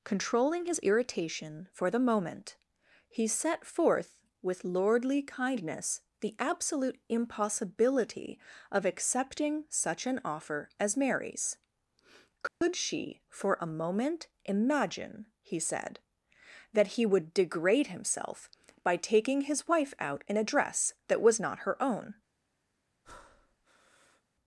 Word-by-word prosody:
Controlling 250 - +1
his 340 -2 0
irritation 185 -6 -1
for 180 0 -1
the 235 - +2
moment, 225 -8 0 0.5
he 225 -2 -1
set 315 +9 0
forth 340 - +1 0.2
with 185 -1 -3
lordly 230 +10 +2
kindness 255 - -3 0.2
the 215 0 -4
absolute 300 -7 -1
impossibility 225 +1 0 0.3
of 200 -1 +1
accepting 295 - 0
such 165 - 0
an 260 0 -1
offer 150 -1 -5
as 205 0 +1
Mary's. 275 -1 0 0.8
Could 345 +1 -1
she - - -3
for 195 -2 0
a 170 - -4
moment 185 - -2 0.2
imagine, 220 0 0 0.2
he 175 -5 -5
said, 160 - -3 0.7
that 210 -2 +5
he 225 +3 +1
would 190 -6 +2
degrade 190 - +3
himself - - -4 0.3
by 180 -1 +3
taking 220 +10 +3
his 280 0 -2
wife 310 -6 +3
out 140 0 -4
in 205 +1 0
a 220 - +3
dress 280 +6 +2
that - - +2
was 460 +1 +7
not - - -3
her - - -2
own? - - -2
225 Hz, 120 wpm, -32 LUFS, 185-275 Hz, 0.8 s, was